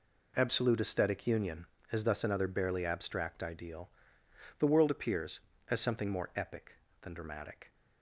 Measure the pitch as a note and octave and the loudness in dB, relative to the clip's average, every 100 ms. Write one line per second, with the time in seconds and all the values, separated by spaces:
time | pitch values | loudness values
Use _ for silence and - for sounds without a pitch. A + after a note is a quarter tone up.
0 | _ _ _ - B2 - B2 A2+ G#2+ - | _ _ _ 0 2 4 4 4 2 2
1 | G#2 G2+ - A2+ F#2+ E2 F2 _ _ A2+ | 2 2 0 0 0 -4 -12 _ _ 0
2 | G#2+ G2+ G#2+ G2 F#2+ F#2+ F#2 F#2 F2 E2+ | 0 0 0 0 0 0 0 0 -2 -4
3 | - G2 E2 - E2+ E2+ E2+ D#2+ F2 _ | -4 -4 -4 -6 -8 -8 -10 -10 -12 _
4 | - _ _ - - - D3 D#3 D3+ D3 | -20 _ _ -20 -20 0 4 6 4 2
5 | - F2+ E2 - - _ - A#2 - A2 | 0 -2 -4 -10 -16 _ -2 0 0 0
6 | G2+ F#2+ F2+ - - D#2+ - - _ _ | -2 -2 -4 -6 -6 -10 -16 -20 _ _
7 | F2+ E2+ D#2+ D2+ D2+ - - _ _ _ | -12 -10 -8 -10 -12 -14 -20 _ _ _